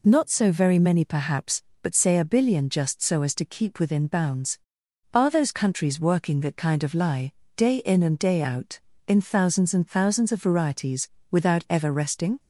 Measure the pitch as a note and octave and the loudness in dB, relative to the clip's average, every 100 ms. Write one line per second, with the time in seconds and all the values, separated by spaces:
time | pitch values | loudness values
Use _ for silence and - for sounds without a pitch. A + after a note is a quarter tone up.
0 | G3+ C#4 D#4+ - G#3+ E3+ F#3 F3+ F3+ E3+ | 4 4 2 0 0 2 2 4 4 2
1 | D#3 D3+ C#3+ C#3 - - _ _ F#3 - | 0 -2 -2 -4 -4 -8 _ _ -4 0
2 | F#3+ F3 D#3+ B3 C4 E3+ C#3 D#3 C#3 - | 2 2 2 0 2 0 0 -2 -4 -4
3 | - D#3+ C#3+ - D3 - G#3+ - D#3+ D3+ | -2 0 -2 -4 -8 -4 -6 -2 -2 0
4 | D3 F3 D#3 C3 C3 - _ _ _ _ | -2 -2 -2 -4 -6 -8 _ _ _ _
5 | _ A#3+ C#4 D#4+ C#4+ - G3+ F3+ D3+ C#3+ | _ 2 2 2 0 0 -2 0 -4 0
6 | E3 F3 - C#3+ C#3+ - E3 D#3 D3 E3 | 0 0 0 -2 -2 -2 -2 0 -2 -2
7 | F3 C3 C3+ _ - - A3+ B3+ - F#3 | -2 -2 -6 _ -20 0 0 0 2 2
8 | E3+ D#3 F#3 F3 C#3 B2 - - _ - | 2 0 0 0 -2 -4 -8 -18 _ -14
9 | - G3+ - G#3 F3+ F#3+ F3+ F#3 E3+ F#3+ | 0 0 2 0 2 2 0 0 0 0
10 | G3 G#3 A3+ G#3+ F#3+ F3 D#3 C#3 C3+ C3 | 0 0 -2 -2 0 0 -2 -4 -6 -6
11 | - - _ F3 F3 E3+ - E3+ D3+ C#3+ | -8 -12 _ 0 2 0 0 -2 0 -2
12 | D3 - E3+ C4+ | -4 -4 -4 -4